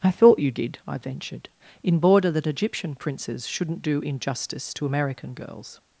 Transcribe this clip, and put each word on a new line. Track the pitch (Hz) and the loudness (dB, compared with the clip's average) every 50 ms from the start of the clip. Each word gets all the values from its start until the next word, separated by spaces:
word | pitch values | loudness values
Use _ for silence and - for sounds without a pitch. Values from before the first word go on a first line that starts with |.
| - | 2
"I | 185 | 2
thought | 180 - 226 233 - - | 4 8 8 8 8 8
you | 143 135 | 2 -2
did," | 120 - - 123 - - _ | 0 -2 -6 -6 -6 -12 _
I | - 139 | -10 -10
ventured, | 131 - 139 139 135 - - - 123 - - _ _ _ - - _ - | -8 -8 -8 -10 -8 -10 -12 -12 -14 -14 -18 _ _ _ -20 -20 _ 0
"in | 185 170 160 | 2 2 4
border | 156 185 196 202 180 180 | 6 6 6 6 4 2
that | 151 156 147 | -2 0 -2
Egyptian | 156 147 - 196 180 - - - 160 139 | -2 -2 -2 -4 -4 -4 -6 -8 -8 -10
princes | _ - 151 135 135 - - 131 131 - | _ -6 -6 -6 -6 -8 -8 -8 -8 -8
shouldn't | - - - 175 156 165 151 | -10 -6 -6 -4 -4 -4 -4
do | 143 156 147 143 | -2 -2 -2 -2
injustice | - 147 139 127 - 139 127 - - - 127 127 - - - | -2 -4 -6 -4 -4 -4 -4 -4 -6 -8 -8 -10 -10 -12 -8
to | - 147 | -6 -4
American | 139 139 143 147 135 131 - - 127 123 | -2 0 0 0 -2 -4 -8 -12 -14 -12
girls?" | - 120 - 80 90 - - - _ _ _ _ _ | -12 -12 -12 -14 -14 -16 -18 -20 _ _ _ _ _